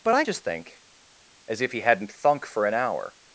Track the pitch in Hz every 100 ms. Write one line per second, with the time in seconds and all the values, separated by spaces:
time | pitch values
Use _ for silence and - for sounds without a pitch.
0 | 226 254 294 185 - 82 82 - - _
1 | _ _ _ _ - 110 123 117 113 107
2 | 104 - 147 147 - 110 104 110 123 76
3 | 50 - _